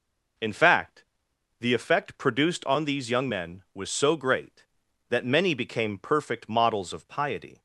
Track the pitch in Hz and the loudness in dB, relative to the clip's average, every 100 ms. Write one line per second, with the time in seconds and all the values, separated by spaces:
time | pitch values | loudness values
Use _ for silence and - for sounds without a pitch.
0 | _ _ _ _ 113 101 165 131 85 - | _ _ _ _ -8 4 6 6 0 -20
1 | _ _ _ _ _ _ 120 117 - 170 | _ _ _ _ _ _ 0 0 2 0
2 | - - 139 117 160 - - 139 151 143 | 0 -2 -2 2 0 0 -2 -2 0 -4
3 | 120 120 135 101 85 92 _ 95 92 - | -2 -2 -2 -6 -6 -14 _ -12 -8 0
4 | 143 160 131 104 - _ _ _ _ _ | 2 2 0 -2 -2 _ _ _ _ _
5 | _ 120 123 143 190 131 113 127 110 101 | _ -2 2 2 2 -2 -4 -4 -4 -6
6 | - 151 - 117 - 113 117 107 85 82 | -2 -2 -2 -10 -2 2 2 2 -6 -12
7 | _ - 143 98 65 - | _ -6 -6 -6 -12 -20